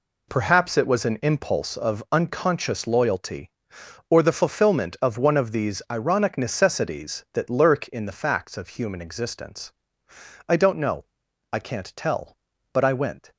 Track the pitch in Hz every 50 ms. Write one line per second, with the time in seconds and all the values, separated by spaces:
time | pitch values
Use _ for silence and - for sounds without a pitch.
0 | _ _ _ _ _ _ - 131 101 - 175 180 180 - - 147 - 127 123 113
1 | - 117 110 107 - 151 156 143 - - 101 76 73 - - - - 117 107 101
2 | - _ - 160 170 170 - - - 185 175 165 - - 104 - - 117 117 120
3 | 123 113 95 - - - 92 71 71 _ _ _ _ _ - - - - - -
4 | _ _ 160 165 151 160 151 - 180 147 - - 208 214 190 131 95 87 - -
5 | - 127 101 117 127 147 147 143 127 110 107 113 107 107 98 - - _ 120 113
6 | 110 156 185 208 208 185 - - 127 113 - - 196 180 - - 120 87 78 71
7 | 76 73 - - _ _ _ 117 - - 120 127 156 170 147 - - - - 120
8 | 107 98 95 - - 151 123 87 - - - 107 - - - - 120 104 95 87
9 | 85 80 - - 120 117 - - - - - - - - _ _ _ _ _ _
10 | _ _ - - - - - - - - 175 160 190 190 - 160 147 123 90 71
11 | - _ _ _ _ _ _ _ _ _ - 117 - - 131 101 90 - _ -
12 | - 160 127 - - - _ _ _ _ _ _ _ _ _ 131 127 135 135 127
13 | 139 113 - - _ _ _